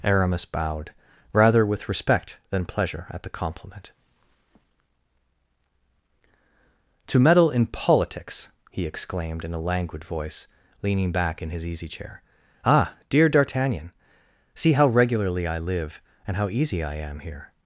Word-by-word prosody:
Aramis 95 -3 +2
bowed, 80 -2 -5 0.4
rather 110 +1 +7
with 105 -2 -4
respect - - +1
than 95 -2 -2
pleasure - - -4
at - - -11
the - - -9
compliment. 95 +4 -9 3.2
"To 130 - +4
meddle 165 +5 +7
in 120 -4 +1
politics," - - 0 0.2
he - - -5
exclaimed, 80 -3 -4
in 80 +1 -7
a 85 - -5
languid 85 -2 -4
voice, 80 -3 -6 0.3
leaning 95 -2 -1
back 90 -2 -2
in 80 - -7
his 85 0 -7
easy 85 -1 -6
chair. - - -13 0.4
"Ah! - - +4
dear 160 +3 +6
D'Artagnan! 130 - +1 0.6
see 160 -1 +4
how 145 +1 +6
regularly 110 -8 +2
I 80 0 -3
live 80 -2 -5 0.3
and 100 - -4
how 105 -1 -1
easy 115 - -1
I 75 -1 -6
am 75 -1 -9
here. 75 -1 -13
90 Hz, 135 wpm, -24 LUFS, 80-115 Hz, 3.2 s, rather